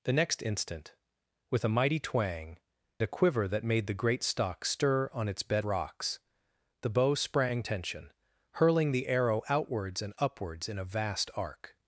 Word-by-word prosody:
The 125 - +1
next 160 +4 +3
instant, 95 -8 -4 0.6
with - - +1
a 115 - +3
mighty 130 +8 +3
twang, 85 - -2 0.4
a 110 - +3
quiver 120 - +3
that 105 +3 -2
made 115 -2 +1
the 105 - -1
great 115 +5 +1
stock 95 -8 -1
stir 135 -2 +2
on 110 -4 -2
its 100 0 -3
bed 105 0 0
rocks, 100 -2 -2 0.6
the 125 - -1
bow 130 +6 +4
sprang 125 -5 +1
tension, 105 -5 -5 0.4
hurling 165 -2 +5
the 125 0 0
arrow 120 -4 +3
outwards 110 -10 -1
and 105 0 -8
upwards 90 - -3
in 105 - -6
a 95 - -5
vast 105 -1 -1
arc. - - -8
110 Hz, 165 wpm, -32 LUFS, 100-130 Hz, 0.6 s, hurling